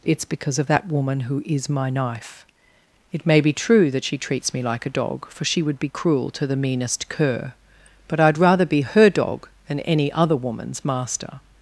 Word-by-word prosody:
"It's 155 -1 0
because 145 -4 -4
of 150 -2 -2
'that 150 +5 +1
woman' 135 -3 -2
who 140 +3 -4
is 145 -4 -3
my 135 -3 -2
knife. 125 -4 -6 0.6
It 165 -2 -8
may 155 -2 +7
be 150 0 +3
true 185 - +4
that 135 -1 -3
she 145 - -3
treats 135 -1 -3
me - - -5
like 120 -1 -4
a - - -3
dog, - - -5
for - - -9
she 175 - +1
would 150 -3 -3
be 150 - -2
cruel 145 -3 -1
to 145 - -4
the 135 0 -2
meanest 130 -3 -2
cur. 130 -4 -2 0.5
But 160 - -3
I'd 155 -1 +6
rather 185 +1 +5
be 150 -2 +1
her 215 +9 +7
dog - - -3 0.2
than 145 -1 -5
any 150 -3 0
other 165 0 +3
woman's 125 -4 -8
master. 125 -4 -4
145 Hz, 205 wpm, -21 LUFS, 130-155 Hz, 0.6 s, may